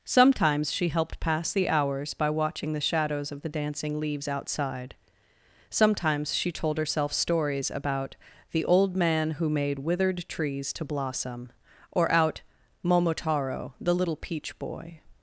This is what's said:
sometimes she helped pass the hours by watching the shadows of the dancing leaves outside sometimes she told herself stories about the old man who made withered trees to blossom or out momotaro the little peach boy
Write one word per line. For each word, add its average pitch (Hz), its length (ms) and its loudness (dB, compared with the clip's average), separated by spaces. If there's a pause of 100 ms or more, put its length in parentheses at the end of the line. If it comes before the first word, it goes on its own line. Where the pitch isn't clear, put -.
sometimes 170 680 4
she 175 180 -2
helped 160 300 -2
pass 160 340 0
the 190 180 0
hours 143 440 0
by 151 160 0
watching 156 440 -2
the 151 80 -2
shadows 151 500 -2
of 143 100 -8
the 165 80 -4
dancing 151 500 -2
leaves 147 280 -2
outside 135 680 -4 (760)
sometimes 160 640 2
she - 180 -2
told 156 260 -2
herself 147 360 -2
stories 147 560 0
about 139 460 -4 (360)
the 160 140 0
old 185 300 4
man 160 360 2
who 156 180 0
made 143 300 0
withered 175 500 0
trees 139 440 -4
to 160 120 -6
blossom 127 680 -4 (400)
or 170 200 2
out 160 300 2 (420)
momotaro 160 960 2
the 175 120 2
little 175 240 0
peach - 400 -8
boy 165 440 -8 (220)